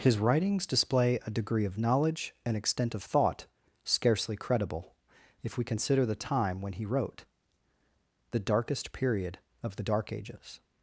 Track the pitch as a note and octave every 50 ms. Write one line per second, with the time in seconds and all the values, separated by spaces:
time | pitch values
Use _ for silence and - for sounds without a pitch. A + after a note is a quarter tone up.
0 | - C3 A2+ G2+ G#2 A#2 C3+ D#3 F#3 G3 G3+ F#3+ - - C#3 - - - - B2+
1 | B2 B2 B2 A#2+ - A2+ G#2 A2+ G#2 - A#2 A2 G#2 G2 F#2 G#2+ A2+ A#2 B2 C#3
2 | D3+ D#3+ D#3+ - - - _ _ _ B2 A2 G#2+ G#2+ - - - B2 A#2 - G#2+
3 | - - - D3+ B2+ F2+ D#2+ - - _ _ _ _ _ _ _ _ - - -
4 | - A#2+ A2 - - - G#2+ - - - B2+ A2+ G#2 F#2 - E2 - - _ _
5 | _ _ _ - - _ _ _ - A2 - - A#2 - A#2 G#2+ - - C#3 C3+
6 | C3 A2 G#2+ - - - C#3+ B2+ G#2+ F#2+ F2+ F#2+ G2 G2+ F2+ F2 A2 G2 A#2+ C3+
7 | G#2+ - - - - _ _ _ _ _ _ _ _ _ _ _ _ _ _ _
8 | _ _ _ _ _ _ - A#2 F#2+ - G#2+ A2+ A#2 - C#3+ - - - - -
9 | C#3 C3 A#2 G2 F#2 F2 F2 - _ _ _ _ - A2+ G2 - G2 A2 G#2+ A2
10 | G#2+ - G#2+ G#2 G#2 - - - - - - - _ _ _ _